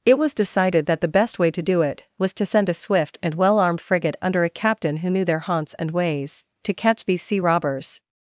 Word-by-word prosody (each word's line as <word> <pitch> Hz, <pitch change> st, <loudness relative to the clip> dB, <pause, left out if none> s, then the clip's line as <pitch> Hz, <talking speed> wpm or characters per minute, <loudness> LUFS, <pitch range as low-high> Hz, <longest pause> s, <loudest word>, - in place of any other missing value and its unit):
It 255 Hz, +2 st, +7 dB
was 305 Hz, -1 st, +1 dB
decided 185 Hz, -6 st, +1 dB
that 165 Hz, -2 st, 0 dB
the 175 Hz, -, +1 dB
best 200 Hz, +8 st, +2 dB
way 170 Hz, -2 st, +3 dB
to 175 Hz, -, -5 dB
do 175 Hz, -1 st, +2 dB
it 140 Hz, -2 st, -4 dB
was 190 Hz, 0 st, 0 dB
to 205 Hz, -, 0 dB
send 205 Hz, 0 st, +2 dB
a 175 Hz, -, +1 dB
swift 170 Hz, -3 st, -1 dB
and 165 Hz, -4 st, -3 dB
well 190 Hz, +4 st, +4 dB
armed 175 Hz, -3 st, +2 dB
frigate 170 Hz, -5 st, 0 dB
under 180 Hz, -2 st, +1 dB
a 170 Hz, -, -1 dB
captain 170 Hz, -9 st, -1 dB
who 180 Hz, +2 st, -3 dB
knew 190 Hz, 0 st, +1 dB
their 160 Hz, -2 st, 0 dB
haunts 160 Hz, -3 st, -3 dB
and 165 Hz, -1 st, -5 dB
ways, 160 Hz, -5 st, -3 dB, 0.2 s
to 205 Hz, -, -1 dB
catch 225 Hz, +4 st, +1 dB
these 180 Hz, -2 st, 0 dB
sea 200 Hz, -2 st, -1 dB
robbers. 165 Hz, -6 st, -1 dB
180 Hz, 240 wpm, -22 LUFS, 165-195 Hz, 0.2 s, It